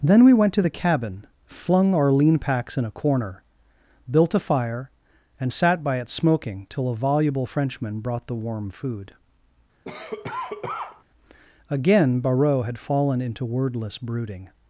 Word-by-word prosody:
Then 205 +11 +8
we 260 0 +11
went 210 -5 +4
to 205 - +3
the 170 -4 +1
cabin, 115 - -2 0.2
flung 185 +2 +1
our 140 -5 +3
lean 150 +3 +5
packs 130 -3 -3
in 130 - 0
a 110 - -7
corner, 120 -9 -2 0.7
built 160 +5 +4
a 205 - +4
fire, 130 -5 -3 0.5
and 125 -2 -1
sat 175 +5 +4
by 135 -4 -2
it 120 0 -8
smoking 125 -14 0
till 130 -2 -4
a 120 - -4
voluble 135 +1 0
Frenchman 125 -5 -5
brought 120 +1 -6
the 120 - -7
warm 110 -3 -7
food. 105 -3 -9 2.6
Again 140 -3 +3
Barreau 130 +1 +2
had 120 0 -7
fallen 140 0 -1
into 120 -2 -6
wordless 120 -3 -4
brooding. 115 -6 -8
130 Hz, 145 wpm, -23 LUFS, 115-150 Hz, 2.6 s, we